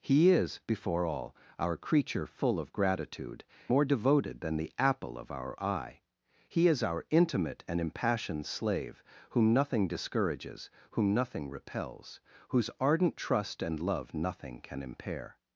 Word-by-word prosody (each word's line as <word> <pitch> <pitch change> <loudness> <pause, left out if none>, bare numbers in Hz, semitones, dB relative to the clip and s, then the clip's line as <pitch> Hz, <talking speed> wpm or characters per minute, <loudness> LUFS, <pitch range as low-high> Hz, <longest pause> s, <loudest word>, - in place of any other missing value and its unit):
He 155 +7 +7
is, 180 - +2
before 95 -6 0
all, 80 - -4 0.2
our 85 -1 0
creature 150 - +1
full - - 0
of - - -7
gratitude 95 -5 -2 0.2
more 140 +4 +5
devoted 140 +1 +3
than 80 -2 -2
the 80 0 -4
apple 135 +1 +1
of - - -13
our - - -6
eye. - - -3 0.5
He 170 +1 +4
is 160 -6 +4
our 85 0 -1
intimate 160 - +3
and 85 0 -1
impassioned 85 -2 -1
slave, - - -3 0.3
whom 115 -1 +5
nothing 125 -6 +3
discourages, - - -3 0.2
whom 100 -2 +2
nothing 105 - -1
repels, 70 - -9 0.3
whose 120 -2 +2
ardent 160 +6 +4
trust - - -1
and 80 -1 -2
love 90 +1 -3
nothing 75 -7 -5
can 70 0 -8
impair. 65 -1 -8
105 Hz, 145 wpm, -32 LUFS, 85-135 Hz, 0.5 s, He